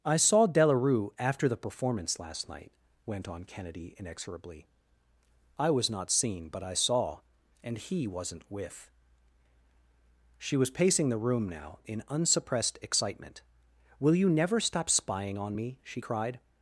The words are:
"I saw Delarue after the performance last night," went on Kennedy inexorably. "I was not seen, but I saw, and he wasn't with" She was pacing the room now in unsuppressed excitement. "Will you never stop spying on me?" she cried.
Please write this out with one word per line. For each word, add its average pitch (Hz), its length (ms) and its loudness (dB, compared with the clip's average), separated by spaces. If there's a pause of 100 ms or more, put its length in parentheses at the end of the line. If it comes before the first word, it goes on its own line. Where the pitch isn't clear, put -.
"I 156 140 4
saw 214 300 8
Delarue 135 720 6
after 131 280 0
the 117 100 2
performance 110 600 -4
last 80 300 -10
night," 76 220 -14 (340)
went 98 220 -6
on 87 160 -10
Kennedy 87 560 -12
inexorably. 85 680 -12 (920)
"I 147 100 2
was 123 220 2
not 95 180 -6
seen, 90 400 0
but 92 140 -8
I 92 100 -8
saw, 98 460 0 (420)
and 117 160 -8
he 151 300 -4
wasn't 90 420 -8
with" 101 400 -10 (1500)
She - 180 -2
was 131 140 4
pacing 175 380 4
the 113 100 0
room 117 280 0
now 76 380 -10
in 110 220 -8
unsuppressed 151 760 0
excitement. - 600 -6 (560)
"Will 151 160 4
you 190 120 4
never 180 320 4
stop - 300 -2
spying 98 480 -2
on 101 180 -6
me?" 120 300 -6
she - 160 -10
cried. 120 420 -4 (220)